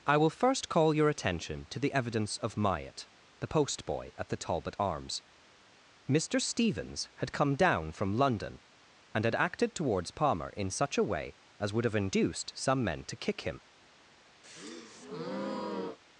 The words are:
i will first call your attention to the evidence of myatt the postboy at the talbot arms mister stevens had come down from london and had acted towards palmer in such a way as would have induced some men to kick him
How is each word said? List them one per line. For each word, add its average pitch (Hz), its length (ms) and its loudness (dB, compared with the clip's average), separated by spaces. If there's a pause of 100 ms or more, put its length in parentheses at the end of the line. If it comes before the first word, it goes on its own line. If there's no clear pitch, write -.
i 147 120 6
will 156 140 6
first - 360 2
call 160 280 4
your 151 140 6
attention 82 600 -2
to - 80 -10
the 127 160 0
evidence 110 460 0
of 110 180 -4
myatt 87 500 0 (320)
the - 80 -4
postboy 71 720 -2
at - 140 -6
the 113 80 -4
talbot 90 400 -4
arms 76 460 -4 (840)
mister 160 320 2
stevens 104 760 -2
had - 160 -6
come 143 240 2
down 107 380 2
from 101 220 -2
london 110 440 0 (560)
and 110 100 2
had 117 80 4
acted 175 400 0
towards 101 380 0
palmer 98 380 0
in 98 200 -4
such - 300 0
a 220 40 4
way 78 300 -2 (260)
as 101 140 0
would 117 100 2
have 110 120 2
induced 98 600 0
some 135 280 0
men 76 220 -2
to - 100 -8
kick - 260 -4
him 65 180 -6 (2500)